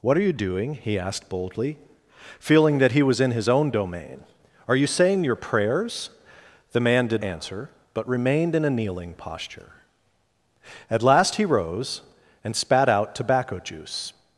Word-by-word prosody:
"What 130 Hz, +7 st, +2 dB
are -, -, +3 dB
you 195 Hz, -2 st, +2 dB
doing?" 100 Hz, -, -4 dB
he 105 Hz, -7 st, -4 dB
asked 95 Hz, +1 st, -7 dB
boldly, 95 Hz, +11 st, -5 dB, 0.6 s
feeling 155 Hz, -2 st, +5 dB
that 130 Hz, -1 st, +5 dB
he 145 Hz, 0 st, +4 dB
was 130 Hz, -2 st, +2 dB
in 130 Hz, -1 st, +3 dB
his 115 Hz, -1 st, -3 dB
own 140 Hz, +4 st, +3 dB
domain. 90 Hz, -, -6 dB, 0.4 s
"Are 120 Hz, -, +3 dB
you 140 Hz, +2 st, +3 dB
saying 180 Hz, +6 st, +3 dB
your 125 Hz, -7 st, 0 dB
prayers?" 155 Hz, -, -2 dB, 0.6 s
The 120 Hz, -, +1 dB
man 120 Hz, +1 st, +3 dB
did 110 Hz, -2 st, -2 dB
answer, 90 Hz, -7 st, -8 dB, 0.2 s
but 110 Hz, +2 st, -5 dB
remained 135 Hz, +7 st, 0 dB
in 160 Hz, -, +1 dB
a 145 Hz, -, +2 dB
kneeling 90 Hz, -9 st, -5 dB
posture. -, -, -12 dB, 1.2 s
At 115 Hz, 0 st, 0 dB
last 135 Hz, +9 st, +6 dB
he 215 Hz, -, +1 dB
rose, 85 Hz, -, -2 dB, 0.4 s
and 110 Hz, +2 st, -6 dB
spat 135 Hz, 0 st, +3 dB
out 105 Hz, -1 st, +2 dB
tobacco 130 Hz, -7 st, -1 dB
juice. 80 Hz, -2 st, -9 dB
120 Hz, 165 wpm, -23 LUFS, 100-140 Hz, 1.2 s, last